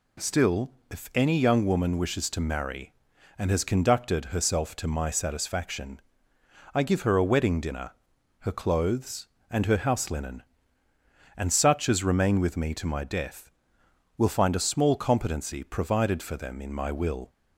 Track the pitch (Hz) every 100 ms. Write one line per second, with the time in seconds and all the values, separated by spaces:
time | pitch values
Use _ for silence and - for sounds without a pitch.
0 | _ - - 151 113 87 131 _ _ -
1 | - 123 139 160 123 120 101 92 87 87
2 | 87 - - - 80 76 67 67 65 _
3 | _ _ - - 98 95 - 95 90 123
4 | - 82 73 90 - 85 80 - 82 78
5 | 80 - 80 73 - 90 85 - 67 67
6 | _ _ _ _ _ - - 139 139 190
7 | 120 95 92 131 120 85 76 65 65 _
8 | _ _ _ _ - - - 82 85 127
9 | - - - _ _ 110 101 104 135 123
10 | - 78 65 64 _ _ _ _ _ _
11 | _ _ - - 95 - 147 147 - 98
12 | 95 92 95 98 87 87 80 78 82 73
13 | 71 95 67 - - _ _ _ _ _
14 | _ - 110 - 92 90 - - 147 135
15 | - 120 110 76 - 71 - - 87 110
16 | 110 87 - 82 64 65 69 69 69 73
17 | 82 65 65 _ _